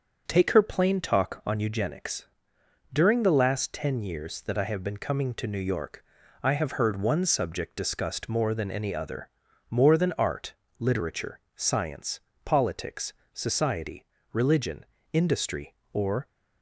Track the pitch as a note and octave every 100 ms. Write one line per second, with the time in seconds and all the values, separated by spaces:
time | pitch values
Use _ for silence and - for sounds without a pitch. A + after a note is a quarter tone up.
0 | _ _ - F#3+ - A3 G#3 - F#3 F#3+
1 | - G2+ F#2 - - G#2+ G#2+ A2 F#2 D2
2 | - - - _ _ _ _ _ _ C#3
3 | F3+ A#3+ G#3 D3 B2+ C3+ - - C#3+ B2+
4 | G2+ D#2+ D#2 - - G2+ G2 G2+ F#2+ G2+
5 | - C#3 C3 A#2 A2 G2+ F#2+ F2 C#2+ -
6 | _ _ - _ B2+ C#3 C3+ - A2+ G2
7 | G#2 D#3 F3+ - F2 E2+ E2 - F#2 -
8 | F2 - - A2+ A2 A2 G2 G#2 G#2 E2
9 | D#2 - - _ _ _ _ A#2 C#3 D#3+
10 | F3+ - G#2 - - _ _ _ A#2+ A#2+
11 | E2 - - - _ - - A#2+ E2 C#2
12 | - - _ _ - D3 A#2 - - -
13 | - _ _ - A#2+ - D3+ F#2 D2+ E2
14 | _ _ _ A2 B2+ A#2+ A#2 D2+ - _
15 | _ D#3+ F3 C#3 - D2+ C#2+ _ _ G#2
16 | G2 G#2+ - _ _ _